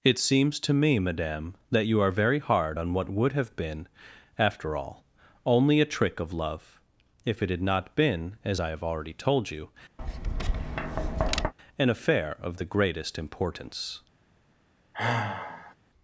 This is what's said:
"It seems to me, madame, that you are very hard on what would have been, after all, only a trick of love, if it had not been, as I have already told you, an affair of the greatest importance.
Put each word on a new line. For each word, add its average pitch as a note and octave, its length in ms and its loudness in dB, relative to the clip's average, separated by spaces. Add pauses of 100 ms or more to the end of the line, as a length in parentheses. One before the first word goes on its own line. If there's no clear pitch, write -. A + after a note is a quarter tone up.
"It B2+ 140 6
seems C#3 440 2
to - 120 0
me, C#3+ 240 4
madame, E2 560 -2 (160)
that A2 160 4
you A2 160 4
are G2 80 6
very G#2+ 300 2
hard E2 420 2
on E2+ 160 -2
what F#2 160 0
would A2+ 220 0
have C3+ 240 -4
been, D#2 320 -6 (500)
after G2+ 380 0
all, - 280 -8 (400)
only C3+ 360 6
a D3 100 2
trick - 300 0
of E2+ 120 -4
love, D#2+ 480 -6 (460)
if A2+ 160 -2
it F#2 80 0
had F2+ 140 0
not F#2+ 320 0
been, G2 480 0
as F#2+ 180 -2
I E2 120 -2
have D#2+ 120 -8
already D#2+ 300 -4
told C3+ 360 -2
you, D#2 200 -12 (2000)
an C3 120 4
affair G#2+ 500 2
of F2 200 -6
the F2+ 60 -4
greatest F2 540 0
importance. - 840 -6 (2000)